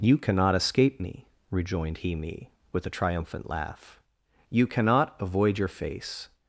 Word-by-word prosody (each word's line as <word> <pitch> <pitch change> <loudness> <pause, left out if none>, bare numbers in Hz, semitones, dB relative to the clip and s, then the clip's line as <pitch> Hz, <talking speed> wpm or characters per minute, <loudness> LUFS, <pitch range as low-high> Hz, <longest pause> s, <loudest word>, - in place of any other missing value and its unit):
"You 130 +6 +7
cannot 95 -7 +3
escape 130 +9 +4
me," 90 0 -10 0.2
rejoined 85 -3 -3
He 90 -2 -3
me, 80 +1 -9 0.2
with - - -3
a - - -7
triumphant 85 -2 -3
laugh; - - -8 0.5
"you 120 +2 +5
cannot 120 +5 +3
avoid 100 +1 +2
your 100 -2 0
face. - - -8
95 Hz, 150 wpm, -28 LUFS, 90-115 Hz, 0.5 s, You